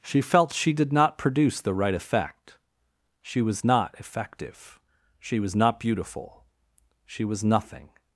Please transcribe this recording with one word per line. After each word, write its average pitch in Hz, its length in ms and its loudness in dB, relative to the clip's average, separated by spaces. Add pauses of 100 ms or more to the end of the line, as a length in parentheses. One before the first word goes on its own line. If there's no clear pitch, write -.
She - 200 0
felt 170 320 2
she - 200 0
did 147 180 0
not 147 260 2
produce 143 440 0
the 98 120 -2
right 98 200 0
effect. - 640 -4 (640)
She - 200 -4
was 110 220 -2
not 120 360 2
effective: - 800 -12 (400)
she - 200 -4
was 98 160 -4
not 113 240 2
beautiful: - 640 -6 (640)
she - 180 -8
was 104 200 -4
nothing. 107 460 0 (260)